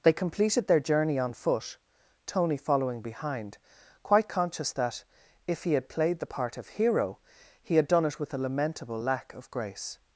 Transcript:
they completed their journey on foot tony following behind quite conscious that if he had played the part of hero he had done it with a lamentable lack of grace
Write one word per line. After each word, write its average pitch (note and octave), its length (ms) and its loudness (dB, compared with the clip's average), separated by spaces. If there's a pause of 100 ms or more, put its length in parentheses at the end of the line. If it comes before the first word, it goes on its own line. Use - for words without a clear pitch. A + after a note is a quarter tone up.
they E3 100 8
completed G3+ 540 0
their E3 120 6
journey D3+ 400 2
on B2 140 -2
foot - 460 -4 (480)
tony E3+ 320 0
following C3+ 440 -2
behind A2+ 560 -8 (440)
quite G#3+ 280 4
conscious F3 440 -2
that B2 300 -2 (440)
if E3+ 180 -4
he E3+ 80 2
had C3 160 0
played E3 300 0
the - 140 -8
part B2 240 -4
of B2+ 120 -12
hero E3 500 0 (420)
he - 140 -2
had D3+ 120 6
done E3+ 180 4
it D3 140 -2
with D3 140 -4
a C#3 40 -4
lamentable C3 600 -4
lack B2 360 -4
of - 160 -16
grace - 500 -8 (160)